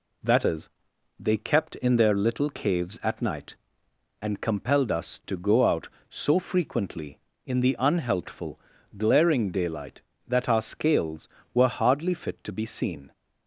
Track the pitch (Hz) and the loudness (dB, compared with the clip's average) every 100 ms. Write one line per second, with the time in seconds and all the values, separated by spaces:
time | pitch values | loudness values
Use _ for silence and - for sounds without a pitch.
0 | _ _ 110 120 98 80 - _ _ _ | _ _ 2 2 2 -2 -8 _ _ _
1 | _ _ 107 107 - 151 - - 123 120 | _ _ 0 0 2 0 0 -2 2 4
2 | 110 101 107 113 147 - 104 90 90 101 | 4 4 0 0 -4 -2 -2 0 -2 -4
3 | 107 - 110 76 - - _ _ _ _ | -4 -2 -4 -4 -10 -20 _ _ _ _
4 | _ _ 107 104 - 104 123 143 120 82 | _ _ -6 -4 -2 -2 0 0 0 -2
5 | - - - 92 95 113 110 82 - _ | -4 -10 -8 -4 2 4 4 0 -6 _
6 | _ - - 175 - 185 156 120 95 85 | _ -6 0 0 0 -2 0 -4 -4 -6
7 | 76 - _ _ - 127 127 - 131 170 | -10 -12 _ _ -4 0 2 2 0 0
8 | 123 95 - - 82 - _ _ _ 98 | 0 -2 -2 -8 -8 -8 _ _ _ -2
9 | 107 135 170 139 101 90 87 78 69 - | 2 4 4 2 0 0 -2 -4 -10 -16
10 | _ _ - 123 123 113 - - 156 139 | _ _ -2 -2 2 0 0 -2 2 2
11 | 80 78 - - _ 120 123 - 113 139 | 0 -6 -14 -20 _ 2 2 4 2 2
12 | 170 175 - - - 98 113 - 107 73 | 0 -2 -6 -8 -8 -6 -2 0 -2 -4
13 | 69 _ _ _ | -14 _ _ _